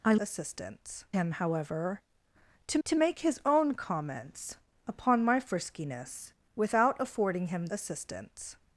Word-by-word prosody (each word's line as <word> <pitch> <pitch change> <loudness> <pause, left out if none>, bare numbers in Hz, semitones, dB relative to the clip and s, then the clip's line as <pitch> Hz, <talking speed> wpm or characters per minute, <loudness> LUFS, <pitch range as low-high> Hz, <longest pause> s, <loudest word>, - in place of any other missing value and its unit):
I 220 -1 +7
assistance 205 0 -8
him, 175 -4 +1
however, 165 +2 -2 0.7
to 310 - +2
to 325 - +2
make 320 +1 +4
his 320 -5 +1
own 290 -1 +5
comments 150 - -6 0.3
upon 245 -2 +3
my 245 +2 +5
friskiness, 150 - -6 0.2
without 225 +4 +5
affording 195 -8 0
him 175 -1 -3
assistance. 205 0 -8
205 Hz, 115 wpm, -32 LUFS, 170-255 Hz, 0.7 s, I